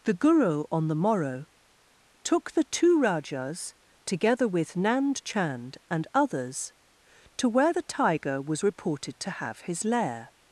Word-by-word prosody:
The 220 - +1
Guru 265 - +4
on 160 -1 0
the 160 - 0
morrow 155 - 0 0.8
took 335 +1 0
the 330 - +3
two 340 +2 +4
Rajas, 155 - -2 0.3
together 225 +6 +2
with 170 -7 -2
Nand 250 +9 +1
Chand 135 - -4
and 160 -2 -2
others, 145 - -1 0.6
to 255 - +2
where 265 +7 +4
the 355 0 -1
tiger 150 - 0
was 155 +5 -4
reported 180 -7 -3
to 195 - -6
have - - -8
his 175 +3 -4
lair. 215 - -1
185 Hz, 145 wpm, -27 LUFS, -, 0.8 s, Guru